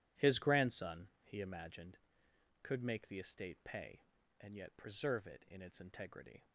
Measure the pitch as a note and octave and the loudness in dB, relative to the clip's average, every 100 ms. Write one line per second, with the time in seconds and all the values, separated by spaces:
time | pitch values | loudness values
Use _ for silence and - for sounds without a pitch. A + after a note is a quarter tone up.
0 | _ - C#3+ B2+ C#3+ C#3+ C3 - E2+ E2 | _ 6 6 8 8 8 6 2 -2 -6
1 | F#2 _ - G#2 F#2+ F2 E2 - F2 - | -12 _ -8 -4 -4 -4 -8 -10 -12 -16
2 | _ _ _ _ _ _ - C3 B2 A2 | _ _ _ _ _ _ -2 0 0 -2
3 | - G2 - - F#2 - - G#2+ B1+ - | -2 -6 -6 -6 -6 -8 -8 -8 -8 -14
4 | _ _ _ _ G#2 G2+ F#2 - A#2 G2+ | _ _ _ _ -12 -10 -10 -12 -12 -2
5 | D3 A#2+ G2 C2+ - F#2+ F2+ - F#2 - | 2 2 -2 -14 -14 -12 -12 -10 -12 -8
6 | F#2+ - A1+ A1 _ | -8 -8 -14 -18 _